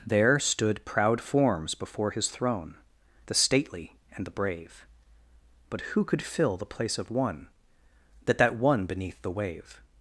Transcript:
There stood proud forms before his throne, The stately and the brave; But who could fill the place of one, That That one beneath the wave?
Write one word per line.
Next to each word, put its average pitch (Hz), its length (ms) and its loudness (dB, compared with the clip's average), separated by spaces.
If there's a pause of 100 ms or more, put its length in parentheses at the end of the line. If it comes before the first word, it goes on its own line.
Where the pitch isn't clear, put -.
There 110 340 6
stood 107 440 0
proud 113 380 2
forms 107 540 2
before - 340 -4
his 104 220 -4
throne, 95 480 -4 (480)
The 107 80 -6
stately - 640 0 (160)
and 95 120 -6
the - 100 -12
brave; 87 500 -6 (840)
But 110 100 -6 (120)
who 214 120 2
could - 160 -2
fill 110 380 -2
the 104 80 -8
place - 320 -4
of 101 120 -8
one, 110 380 -2 (800)
That 120 120 2
That 120 180 6
one 120 280 2
beneath 92 380 -6
the 92 80 -4
wave? 87 500 -6 (200)